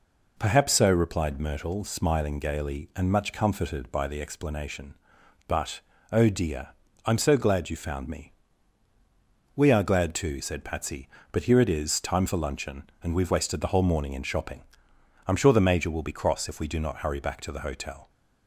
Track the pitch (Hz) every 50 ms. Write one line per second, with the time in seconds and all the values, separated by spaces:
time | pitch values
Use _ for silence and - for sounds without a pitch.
0 | _ _ _ _ _ _ _ _ - 107 104 139 139 - - - 123 98 92 85
1 | 85 - - 85 78 76 71 69 76 76 71 67 - 85 90 104 110 - - -
2 | 92 85 80 80 73 73 73 73 78 76 73 76 73 71 71 71 71 _ _ -
3 | 92 92 98 104 101 - - - 110 107 92 - 90 - - 71 62 - - 73
4 | 71 69 73 73 73 - - _ - 78 76 76 73 71 - - 71 69 65 _
5 | _ _ _ _ _ _ _ _ _ - 85 80 71 - - - _ _ _ _
6 | _ _ - 113 117 110 95 - 87 78 71 65 67 - _ _ _ _ _ _
7 | _ 113 113 110 - 151 147 139 120 107 98 92 78 - 82 - - 82 73 69
8 | 65 73 80 76 78 - _ _ _ _ _ _ _ _ _ _ _ _ _ _
9 | _ _ _ _ _ _ _ _ _ _ _ 139 143 143 123 104 98 - 98 90
10 | 87 80 78 - - 80 71 67 - - 78 69 - - 71 73 - - 80 71
11 | 71 _ - - - _ - 92 - 117 123 123 123 101 82 76 76 76 - -
12 | - - 90 90 95 - - 87 78 73 73 - - - 69 69 - - _ _
13 | - 85 82 90 92 - 92 82 - - - 78 - - - 95 92 90 82 78
14 | 73 69 69 65 64 - - 80 - - 67 64 - - - _ _ _ _ _
15 | _ _ _ _ _ - 95 95 - 139 120 110 95 92 90 85 - 87 78 80
16 | 76 76 76 - - 85 76 - - - 73 - 80 71 - 80 78 76 - -
17 | - 78 71 71 - 76 71 - - - 73 71 - 76 64 - - - 69 69
18 | - _ _ _ _ _ _ _ _